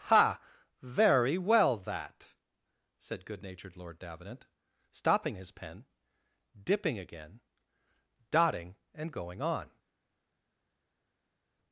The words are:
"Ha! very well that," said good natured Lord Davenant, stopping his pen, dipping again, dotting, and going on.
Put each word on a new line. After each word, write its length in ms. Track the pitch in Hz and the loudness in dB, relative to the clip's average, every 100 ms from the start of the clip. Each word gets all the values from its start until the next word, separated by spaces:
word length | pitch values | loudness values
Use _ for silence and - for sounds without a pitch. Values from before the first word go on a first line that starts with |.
"Ha! 360 | - 220 131 - - _ _ _ | 6 6 6 0 -12 _ _ _
very 560 | 127 131 214 135 120 180 | -6 2 6 6 4 0
well 400 | 180 226 160 110 | 2 4 4 2
that," 520 | 95 90 73 _ - _ _ _ _ _ _ _ | -4 -6 -8 _ -20 _ _ _ _ _ _ _
said 260 | - 98 | -10 -10
good 200 | - 101 | -8 -10
natured 340 | 98 92 95 90 | -10 -12 -14 -12
Lord 220 | 87 82 | -14 -12
Davenant, 480 | 87 80 87 123 - _ _ _ _ | -12 -12 -12 -14 -18 _ _ _ _
stopping 440 | - 156 202 151 | -2 2 2 0
his 160 | 98 92 | -8 -12
pen, 340 | - 85 87 131 _ _ _ _ _ _ 101 | -12 -12 -14 -18 _ _ _ _ _ _ -12
dipping 400 | 104 202 170 110 | -4 -2 0 -4
again, 440 | 87 82 76 107 _ _ _ _ _ _ _ _ _ | -8 -12 -14 -18 _ _ _ _ _ _ _ _ _
dotting, 460 | 156 170 98 87 98 _ | 2 2 0 -8 -16 _
and 180 | 156 160 | -10 -8
going 300 | 110 87 95 | -6 -8 -4
on. 320 | 151 139 78 _ _ _ _ _ _ _ _ _ _ _ _ _ _ _ _ _ _ _ _ | -4 -4 -8 _ _ _ _ _ _ _ _ _ _ _ _ _ _ _ _ _ _ _ _